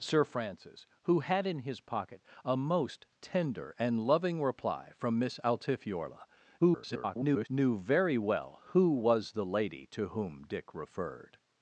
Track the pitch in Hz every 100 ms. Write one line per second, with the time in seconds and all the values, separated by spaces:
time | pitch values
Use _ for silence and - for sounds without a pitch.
0 | - 156 139 127 110 90 - - - _
1 | - 175 - 185 190 160 120 120 - 113
2 | 92 - _ - 131 131 143 180 123 -
3 | - _ - 185 160 92 69 - 120 117
4 | 113 160 180 165 135 - 110 73 - -
5 | 123 113 123 - 117 120 - 131 107 90
6 | 71 62 - _ _ _ 175 170 - 135
7 | 104 98 143 143 220 135 131 107 92 151
8 | 185 123 104 92 67 - - 180 180 139
9 | 113 113 101 110 92 98 104 71 67 -
10 | 95 107 95 69 76 98 - 82 76 -
11 | 82 62 62 - _ _